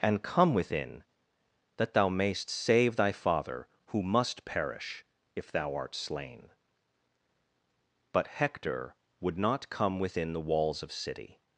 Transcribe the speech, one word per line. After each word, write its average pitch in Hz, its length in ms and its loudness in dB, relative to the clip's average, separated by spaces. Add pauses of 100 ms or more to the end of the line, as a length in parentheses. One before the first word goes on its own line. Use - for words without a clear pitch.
And 104 220 2
come 175 300 4
within 71 500 -2 (720)
that - 160 -2
thou 101 160 6
mayst 95 400 0
save 120 460 4
thy 101 160 4
father 71 560 0 (200)
who 107 140 0
must 104 460 0
perish - 600 -6 (300)
if - 160 -8
thou 73 240 -4
art 67 200 -6
slain."' 69 560 -10 (1600)
'But 90 140 2
Hector 67 680 -4 (260)
would 90 160 -2
not 110 320 -2
come 95 300 0
within 85 340 -2
the 82 60 -4
walls 78 420 0
of - 100 -10
City. - 480 -10 (180)